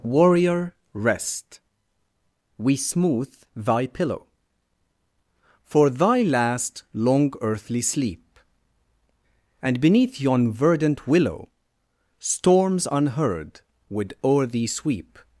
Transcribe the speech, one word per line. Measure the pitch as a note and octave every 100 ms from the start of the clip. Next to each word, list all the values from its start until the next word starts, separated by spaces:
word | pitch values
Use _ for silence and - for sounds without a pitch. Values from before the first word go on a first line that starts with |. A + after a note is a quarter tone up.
Warrior, | A#2 C#3 F3 F3 F3 F3 F3 _ _
rest! | G#2 A2+ G2 - - _ - _ _ _ _ _ _ _ _ _ -
we | A#2
smooth | C#3 - F3 F3 A#2 C#3 _ _
thy | A2+ A2 A#2
pillow, | C3 - E3 G2 _ _ _ _ _ _ _ _ _ _ _ _ _ _
For | _ D3+ D3
thy | B2+ F#3+ B3+
last, | G#3 B2+ A#2+ B2 - - _
long | G#2+ A#2 C3+ C#3+ C#3+
earthly | A2 G#2+ - A#2+
sleep; | A#2+ D3 B2 E2+ _ _ _ _ _ _ _ _ _ _ _ _ _ _
And | C3 B2
beneath | D3+ A3 B3+ -
yon | C3+ B2+ A#2+
verdant | A2 D3+ E3 D3+ C#3+ -
willow | E3+ B2 D#2 - _ _ _ _ _ _ _
Storms | - - F3+ F#3 F#3+ F#3 -
unheard | C#3+ D3 A#2+ C#3 E2+ D2+ - _ _ _
would | G2+ G2 -
o'er | C3+ C#3+ B2+
thee | A#2 A#2
sweep! | - D#3 G#2+ - - _ _